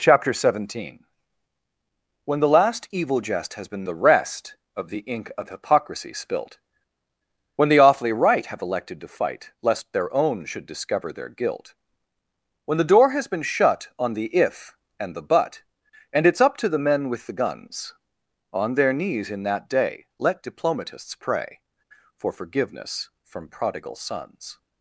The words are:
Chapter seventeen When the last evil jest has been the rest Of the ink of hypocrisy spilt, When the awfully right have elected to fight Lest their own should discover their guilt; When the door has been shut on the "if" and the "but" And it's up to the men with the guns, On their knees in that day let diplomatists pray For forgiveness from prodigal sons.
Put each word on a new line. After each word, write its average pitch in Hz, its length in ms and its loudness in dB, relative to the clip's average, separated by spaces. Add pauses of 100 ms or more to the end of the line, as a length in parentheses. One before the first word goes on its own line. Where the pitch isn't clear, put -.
Chapter 143 320 6
seventeen 98 680 -2 (1200)
When 147 140 -2
the 147 100 4
last 190 420 4
evil 139 300 0
jest 101 320 -4
has 98 140 -10
been 98 200 -8
the 87 80 -4
rest 107 640 2 (180)
Of 90 140 -8
the 104 120 -8
ink 117 360 -10
of 98 140 -10
hypocrisy - 640 -2
spilt, - 420 -8 (1000)
When 147 120 2
the 151 100 6
awfully 139 320 6
right 147 360 0
have 104 160 -12
elected 90 380 -6
to 80 80 -16
fight - 420 -8 (100)
Lest - 320 -2
their 92 220 -2
own 131 320 0
should 87 180 -12
discover 82 480 -6
their 62 160 -10
guilt; - 460 -6 (920)
When 156 140 -2
the 160 120 0
door 247 200 8
has 277 160 -4
been 160 160 -6
shut - 460 0 (100)
on 120 160 -2
the 110 200 -6
"if" - 400 0 (240)
and 92 160 -8
the 80 60 -8
"but" - 400 0 (500)
And 156 140 0
it's 175 160 6
up 277 160 4
to 220 120 -2
the 156 100 0
men 143 320 0
with 117 160 -6
the 98 100 -12
guns, 73 560 -6 (580)
On 104 220 -2
their 135 220 2
knees 143 340 -4
in 101 140 -8
that 101 260 -4
day 131 380 -2 (100)
let 185 260 -2
diplomatists - 720 -8
pray - 460 -6 (560)
For 95 160 -6
forgiveness 87 760 -6 (120)
from 80 260 -14
prodigal - 460 -6
sons. - 640 -14 (240)